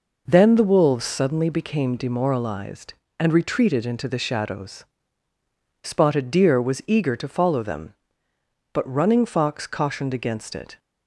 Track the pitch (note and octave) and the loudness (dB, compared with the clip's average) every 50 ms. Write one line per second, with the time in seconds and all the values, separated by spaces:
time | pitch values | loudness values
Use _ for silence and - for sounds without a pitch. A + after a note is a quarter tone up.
0 | _ _ _ _ _ - - F3 G3+ A3+ A#3 A3+ A3+ F#3 G3 F#3+ E3+ C#3+ C3 A#2 | _ _ _ _ _ 4 6 6 8 8 6 4 4 4 4 6 6 4 2 0
1 | - - - - C3+ C3 D#3 D#3+ E3 E3 D3 E3 - - - D3+ C3+ B2+ B2 A#2 | -4 -8 -4 -2 -2 -2 0 -2 -2 -2 -2 -4 -6 -4 -4 -2 -2 -2 -2 -4
2 | - B2 B2 A#2+ B2+ C#3+ C3+ B2 A#2 A2+ G2+ G2 G2+ G#2+ G2+ - - - - _ | -4 -4 -2 -2 -2 0 -2 -2 -2 -4 -6 -8 -10 -12 -14 -14 -18 -20 -20 _
3 | _ _ _ - D#3+ E3+ D#3 E3+ E3 - - - A#3+ G#3 C#3 A#2+ A2 B2 A#2+ A2+ | _ _ _ -2 0 4 4 2 2 2 0 2 2 2 2 0 -2 -2 -6 -4
4 | - A#2+ A#2+ A#2+ - - C3 A2 G#2+ - F#2+ - F#2+ - - - - _ _ _ | -6 -6 -6 -6 -4 -4 -4 -4 -4 -4 -6 -10 -10 -14 -16 -20 -20 _ _ _
5 | _ _ _ _ _ _ _ _ _ _ _ _ _ _ _ _ - - - - | _ _ _ _ _ _ _ _ _ _ _ _ _ _ _ _ -16 -8 0 2
6 | D#3+ D3 D3 D3+ B2+ B2 B2+ F3 G3 F3 C3+ B2 A#2+ B2+ C3+ - - - G#3+ A3+ | 2 2 2 0 -2 0 2 4 4 4 4 2 0 -2 -4 -6 -2 0 0 0
7 | F3 C#3+ A#2+ - - C#3 - - F3+ F3+ D#3+ B2 G#2+ G#2 D#2 D2 D#2+ - _ _ | 2 0 -4 -4 -8 -8 -2 0 0 0 0 -2 -4 -4 -6 -8 -10 -14 _ _
8 | _ _ _ _ _ _ _ _ _ _ _ _ _ _ _ D3+ - C#3 B2+ C#3 | _ _ _ _ _ _ _ _ _ _ _ _ _ _ _ -6 -6 -4 -2 0
9 | D#3+ G3+ A#3 A#3+ A#3 - - E3+ D3+ D3 D3 - - - - - D3+ C#3+ - - | 2 2 2 2 2 0 0 0 0 0 -2 -6 -14 -12 -4 -4 -4 -4 -2 -6
10 | C#3 C3+ B2+ B2 - A#2+ A2+ G#2+ - - - - - - - _ _ _ _ _ | -6 -6 -6 -4 -4 -6 -6 -6 -8 -12 -12 -12 -12 -14 -20 _ _ _ _ _
11 | _ | _